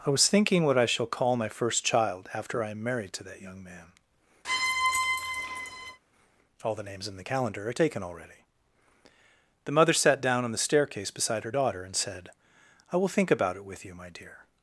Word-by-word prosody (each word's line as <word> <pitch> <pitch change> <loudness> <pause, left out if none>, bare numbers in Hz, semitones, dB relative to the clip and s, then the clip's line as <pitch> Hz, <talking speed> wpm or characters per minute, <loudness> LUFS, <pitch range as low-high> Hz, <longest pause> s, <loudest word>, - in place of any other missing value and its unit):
'I - - -2
was 135 -1 +7
thinking 200 -5 +4
what 135 -3 +4
I 120 - +4
shall 120 +1 +1
call 125 +2 0
my 110 -3 -2
first 115 +2 -1
child 95 -5 0
after 110 +1 -5
I 105 - -8
am 105 0 -11
married 115 -5 -5
to - - -8
that 95 0 -16
young 95 0 -17
man. 90 -1 -20 2.7
All 110 -2 -2
the 110 - -10
names 100 0 -10
in 100 - -13
the 95 - -16
calendar 115 -4 -4
are - - -5
taken 155 - 0
already.' 85 -1 -14 1.3
The 150 - -7
mother 165 +3 +6
sat 150 -3 +5
down 125 -1 +1
on 120 - -4
the 110 - -7
staircase 145 -10 +1
beside 110 -2 -1
her 115 - -8
daughter 115 -8 -2
and 95 0 -16
said, 90 -1 -3 0.6
'I 175 - -1
will 190 +1 +2
think 190 -1 0
about 95 -11 +2
it 100 - -15
with 95 +1 -14
you, 95 - -16
my 90 0 -17
dear. 85 - -19
110 Hz, 195 wpm, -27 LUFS, 95-135 Hz, 2.7 s, was